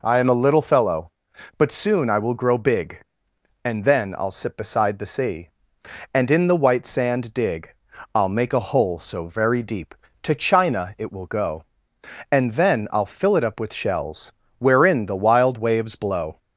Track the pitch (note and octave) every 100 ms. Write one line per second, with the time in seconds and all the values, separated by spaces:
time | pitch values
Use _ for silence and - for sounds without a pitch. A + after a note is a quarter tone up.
0 | A2+ B2 B2+ B2 C3+ D#3 - C#3 G#2 D#2+
1 | E2+ _ _ - - _ D3 - G#3 G3+
2 | B2 G#2 A2 A#2+ B2 B2 G#2+ G#2+ D#2 -
3 | _ _ _ _ _ _ B2 G#2+ G#2+ C#3
4 | G2 - G2 - - - G#2+ A#2 G#2 G2+
5 | G#2 - B2+ E2 F2 _ _ _ - -
6 | - C3+ B2+ D#3+ F3+ F3 C3+ B2+ - -
7 | B2 B2 A#2+ B2+ G#2+ E2 - _ _ -
8 | - A2 F#2+ G#2 B2 B2+ G#2 C3+ G2 E2+
9 | - F#2+ E2+ A2 A2+ B2 A2 G#2+ D#2 -
10 | _ _ - D3+ - F#3 F#3 G#2+ F2+ -
11 | G#2+ F#2+ F2+ G#2+ F#2 D#2 _ _ _ _
12 | - - - C#3 B2 A2+ F#3+ B2+ G#2+ G#2+
13 | G2+ - G3 F#3+ A#2 - A2 - G#2+ F2
14 | D2 D#2 - _ _ _ C3 C3 F3+ C#3+
15 | G2 G2 G#2 A#2+ B2+ A#2 A2+ A2+ A2+ -
16 | G2+ F2+ D#2 - _